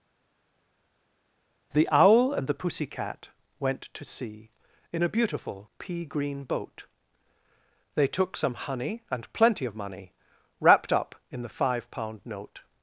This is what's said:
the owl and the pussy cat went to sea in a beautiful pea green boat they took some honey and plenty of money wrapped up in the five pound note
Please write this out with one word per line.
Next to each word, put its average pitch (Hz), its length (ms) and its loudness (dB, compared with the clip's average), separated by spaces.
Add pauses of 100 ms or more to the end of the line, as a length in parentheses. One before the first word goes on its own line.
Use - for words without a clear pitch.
(1700)
the 151 160 4
owl 220 440 6
and 135 140 -2
the 143 60 0
pussy 165 320 -4
cat - 440 -8 (280)
went 135 360 -2
to - 100 -12
sea 107 460 -8 (420)
in 165 100 -2
a 175 60 2
beautiful 123 680 -2
pea 170 260 -6
green 143 400 -4
boat - 400 -6 (1120)
they 143 140 2
took - 280 -2
some 131 180 -2
honey 139 540 -6
and 120 240 -6
plenty 220 320 4
of 107 120 -6
money 98 340 -8 (480)
wrapped 170 340 6
up 120 240 0 (160)
in 123 120 -6
the 113 60 -6
five 123 420 -2
pound 110 340 -6
note 104 360 -8 (220)